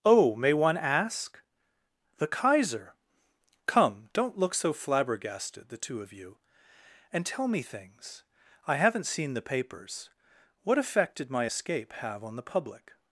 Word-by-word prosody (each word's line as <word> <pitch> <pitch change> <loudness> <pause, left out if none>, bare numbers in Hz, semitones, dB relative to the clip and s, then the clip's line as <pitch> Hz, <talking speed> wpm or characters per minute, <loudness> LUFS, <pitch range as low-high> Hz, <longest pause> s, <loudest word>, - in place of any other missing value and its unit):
"Oh, 215 - +8
may 135 +5 +4
one 160 +2 +4
ask...?" 150 +12 0 0.8
"The - - 0
Kaiser! 250 - +2 0.7
Come, 105 +1 +4
don't 230 0 0
look 185 -1 +1
so 165 -3 +2
flabbergasted, 135 -8 -3
the - - -12
two 115 - -7
of 100 - -14
you! 95 -2 -17 0.7
And 170 0 -2
tell 265 +4 -2
me 210 -8 0
things: 100 -4 -14 0.4
I - - +2
haven't 225 +1 +4
seen 150 -5 -2
the 115 - -4
papers. 130 -2 -6 0.5
What 250 +6 +3
effect 215 - +2
did 145 -4 -8
my 125 -2 0
escape 115 - -3
have 105 -1 -8
on 110 0 -11
the 125 - -8
public?" - - -5
145 Hz, 150 wpm, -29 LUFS, -, 0.8 s, Oh